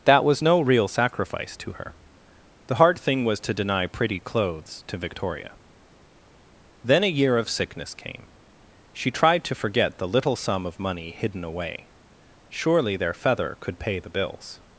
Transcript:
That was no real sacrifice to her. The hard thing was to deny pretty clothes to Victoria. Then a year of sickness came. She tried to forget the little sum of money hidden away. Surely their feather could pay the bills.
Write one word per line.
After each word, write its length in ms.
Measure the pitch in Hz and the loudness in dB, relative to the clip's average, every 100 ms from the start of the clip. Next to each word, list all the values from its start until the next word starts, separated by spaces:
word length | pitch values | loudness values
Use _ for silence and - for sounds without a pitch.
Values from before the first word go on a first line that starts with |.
That 180 | - 135 | 6 6
was 180 | 143 143 | 4 2
no 220 | 156 175 | 4 4
real 260 | 131 123 98 | 4 4 4
sacrifice 680 | - 123 - 98 - - - | 0 0 0 -6 -6 -10 -10
to 160 | - | -12
her. 220 | 87 - - - - - - - - - | -10 -12 -14 -20 -20 -20 -20 -20 -20 -6
The 80 | 117 | 4
hard 220 | 165 175 | 4 4
thing 280 | - 135 117 | -2 0 0
was 140 | 104 | 0
to 120 | - | -2
deny 320 | 104 101 95 90 | -2 0 0 -2
pretty 340 | - 113 92 | -2 -2 -2
clothes 640 | - 117 98 80 - - - | -2 -2 0 -4 -12 -18 -12
to 80 | 95 | -8
Victoria. 580 | 87 - 95 73 - - - - _ - - _ - - - - - - | -8 -6 -6 -6 -12 -18 -20 -20 _ -20 -20 _ -20 -20 -20 -20 -20 -10
Then 200 | 117 151 | 2 4
a 60 | 202 | 4
year 260 | 143 135 117 | 2 4 4
of 120 | 113 | 0
sickness 440 | - 92 - - | -4 -4 -6 -12
came. 340 | - - - - - - - - - - | -12 -14 -14 -20 -20 -20 -20 -20 -20 -20
She 180 | - 127 | -4 -4
tried 320 | - 160 175 - | 4 4 4 -2
to 100 | - | -4
forget 420 | 110 113 90 - | 0 2 2 0
the 100 | 90 | 0
little 280 | 120 143 120 | 2 2 -2
sum 300 | - 95 90 | -2 -2 -2
of 140 | 85 | -4
money 300 | 98 87 82 | -6 -6 -10
hidden 340 | - 113 95 | -6 -6 -4
away. 440 | 85 85 87 - - - - - - - - | -8 -6 -8 -8 -16 -20 -20 -20 -20 -20 -16
Surely 480 | - 160 165 113 95 | -4 2 2 2 0
their 180 | 87 | -2
feather 440 | - 135 113 78 - | 0 0 0 -2 -4
could 180 | - 90 | -10 -6
pay 220 | - 95 | -4 -4
the 100 | 82 | -4
bills. 500 | 95 87 - - - - | -4 -4 -6 -16 -20 -20